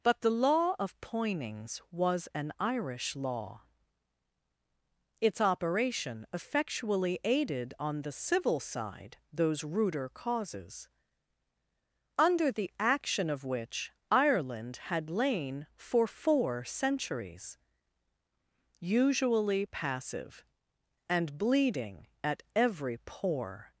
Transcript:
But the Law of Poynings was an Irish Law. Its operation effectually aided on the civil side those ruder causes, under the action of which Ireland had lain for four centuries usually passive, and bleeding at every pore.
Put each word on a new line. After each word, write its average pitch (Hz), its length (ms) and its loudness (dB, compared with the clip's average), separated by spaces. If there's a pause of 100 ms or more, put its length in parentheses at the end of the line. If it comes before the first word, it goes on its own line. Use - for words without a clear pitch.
But 233 180 4
the 226 100 4
Law 302 480 4
of - 200 -4
Poynings 139 800 -4 (100)
was 180 420 0
an 147 260 -2
Irish 185 560 -2
Law. 120 460 -4 (1600)
Its 214 200 2
operation 185 960 0
effectually 190 920 -2
aided 180 560 0
on 147 220 -2
the 143 100 -6
civil 254 480 0
side 98 580 -8 (140)
those 156 320 2
ruder 156 460 0
causes, 196 800 -6 (1300)
under 330 340 6
the 208 280 -4
action 214 500 0
of 139 140 -2
which 123 480 -4 (200)
Ireland 135 800 2
had 160 180 -2
lain 160 680 -2
for 233 320 2
four 170 560 2
centuries 123 960 -4 (1300)
usually 220 840 4
passive, - 760 -4 (640)
and 170 300 0
bleeding 196 680 2 (160)
at 147 180 0 (140)
every 160 500 2
pore. 110 640 -4 (120)